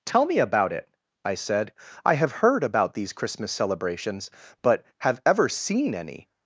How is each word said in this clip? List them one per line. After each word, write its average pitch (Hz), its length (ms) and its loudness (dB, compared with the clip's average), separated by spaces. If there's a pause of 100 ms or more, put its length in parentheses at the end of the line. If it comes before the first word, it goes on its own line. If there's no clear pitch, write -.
"Tell 254 220 2
me 339 140 0
about 101 340 2
it," - 160 -8 (340)
I 98 120 -4
said, 104 360 -4 (320)
"I 170 120 4
have 147 160 0
heard 247 320 2
about 104 320 0
these 101 180 -6
Christmas - 380 -6
celebrations, 98 800 -4 (320)
but 120 200 4 (160)
have 127 280 -2
ever 190 200 4
seen 240 460 -2
any." 80 340 -10 (180)